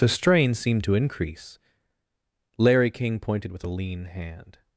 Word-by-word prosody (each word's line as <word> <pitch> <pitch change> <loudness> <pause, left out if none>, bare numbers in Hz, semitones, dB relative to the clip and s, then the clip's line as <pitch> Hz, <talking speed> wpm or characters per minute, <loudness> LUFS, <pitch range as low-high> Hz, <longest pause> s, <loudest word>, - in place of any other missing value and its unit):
The 125 - +5
strain 145 -1 +4
seemed 115 -1 -1
to 100 - +2
increase. 90 - -4 1.0
Larry 125 +1 +5
King 115 -2 -4
pointed 105 -2 -5
with 90 -1 -13
a - - -7
lean 90 0 -7
hand. 85 -2 -14
105 Hz, 150 wpm, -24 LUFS, 90-120 Hz, 1.0 s, The